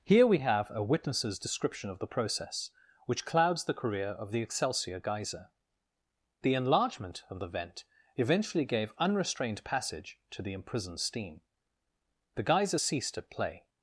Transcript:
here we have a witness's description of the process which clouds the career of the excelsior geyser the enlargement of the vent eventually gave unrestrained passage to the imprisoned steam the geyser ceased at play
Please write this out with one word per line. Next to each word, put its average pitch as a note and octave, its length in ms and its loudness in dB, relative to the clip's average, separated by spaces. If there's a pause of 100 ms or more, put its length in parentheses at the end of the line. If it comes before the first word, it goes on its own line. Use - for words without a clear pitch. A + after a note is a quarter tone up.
here A#3 220 10
we G#3 140 6
have A2 320 2
a A2+ 120 0
witness's A#2 560 0
description - 500 -4
of F#2 100 -8
the G#2+ 80 -4
process - 640 -4 (340)
which - 200 -2
clouds E3 400 2
the D3+ 80 0
career G2+ 360 -2
of G2+ 220 -8
the A#2 100 0
excelsior A2 580 -2
geyser G#2 500 -6 (920)
the C3 120 2
enlargement C3 760 0
of F#2 100 -8
the F2+ 80 -4
vent F2 360 -6 (320)
eventually D3+ 500 2
gave A2 320 0
unrestrained E3 680 -2
passage - 560 -6 (120)
to - 100 -8
the G2 120 -4
imprisoned F#2+ 460 -6
steam F#2+ 420 -6 (920)
the A#2+ 80 -2
geyser F3 360 4
ceased - 400 -2
at - 140 -10
play F2+ 340 -4 (180)